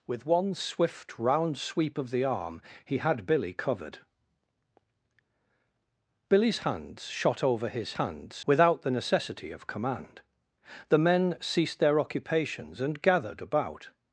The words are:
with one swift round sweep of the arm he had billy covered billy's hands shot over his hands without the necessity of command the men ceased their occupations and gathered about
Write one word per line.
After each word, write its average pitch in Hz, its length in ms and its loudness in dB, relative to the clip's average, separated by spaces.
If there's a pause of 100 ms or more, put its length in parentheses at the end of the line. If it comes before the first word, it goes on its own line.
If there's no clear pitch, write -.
with 120 180 -6
one 180 280 2
swift - 640 -2
round 143 380 2
sweep - 400 -2
of 131 140 -4
the 127 120 0
arm 90 380 -2 (240)
he 139 120 -2
had 131 280 0
billy 98 280 0
covered 85 460 -4 (2250)
billy's 202 300 4
hands 80 480 -6
shot - 360 0
over 120 260 2
his - 260 -6
hands 80 520 -6
without 156 360 6
the 131 100 -2
necessity 113 600 -2
of - 160 -14
command 107 540 -6 (680)
the 156 80 6
men 180 420 4
ceased - 400 -2
their 151 200 4
occupations 143 840 -4
and 147 200 -4
gathered 139 400 0
about 101 480 -4 (240)